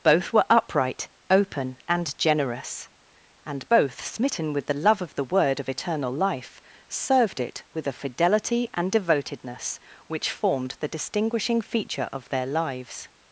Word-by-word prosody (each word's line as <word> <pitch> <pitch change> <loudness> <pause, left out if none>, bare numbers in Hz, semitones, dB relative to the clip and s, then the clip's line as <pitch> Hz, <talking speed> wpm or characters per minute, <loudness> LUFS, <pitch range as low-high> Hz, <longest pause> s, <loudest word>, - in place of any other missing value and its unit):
Both 170 +7 +5
were 215 - +6
upright, 225 - +3 0.2
open, 150 -10 +2
and 175 -4 0
generous, 145 -6 0 0.6
and 140 -2 -7
both, 145 - +4
smitten 190 - -1
with 145 -2 -3
the 145 - +2
love 205 +8 +4
of 180 - -7
the 140 - -1
word 135 -2 +2
of 135 - -5
eternal 135 -1 -2
life, 150 -2 -2 0.3
served 250 - +2
it 125 - -5
with 160 -2 -5
a - - +1
fidelity 205 - +1
and 175 +2 -1
devotedness 145 - -1 0.3
which - - -2
formed 130 -1 -1
the 150 - -2
distinguishing 225 +8 0
feature 225 0 -3
of 135 -2 -9
their 130 -2 -1
lives. 135 -3 -4
155 Hz, 150 wpm, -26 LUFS, 135-205 Hz, 0.6 s, were